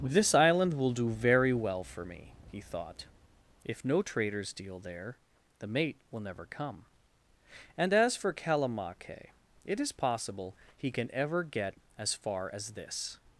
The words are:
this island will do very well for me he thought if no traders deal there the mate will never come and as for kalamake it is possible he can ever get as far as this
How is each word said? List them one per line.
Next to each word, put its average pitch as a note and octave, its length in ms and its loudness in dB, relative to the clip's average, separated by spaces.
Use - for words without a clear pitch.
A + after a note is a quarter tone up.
this D#3+ 300 4
island E3+ 400 8
will C3 180 2
do A#2+ 200 2
very B2 420 6
well G2 300 0
for F2+ 200 -10
me F2 300 -12
he G2+ 80 -10
thought E2+ 440 -10
if - 200 -6
no D3 160 2
traders G#2 520 -2
deal F#2+ 260 -12
there F2+ 380 -10
the G#2+ 80 -10
mate C3 300 -2
will A#2 80 -8
never F#2 260 -10
come A#2 380 -10
and F#3 160 2
as A3+ 220 6
for F#3+ 180 -2
kalamake B2 1000 -2
it G#3 140 -2
is C#4+ 120 -2
possible G2+ 640 -2
he C3+ 140 -2
can A#2+ 220 -2
ever D3+ 300 0
get G#2+ 340 -4
as G#2+ 160 -2
far F#2+ 380 -4
as G#2 220 -10
this - 440 -10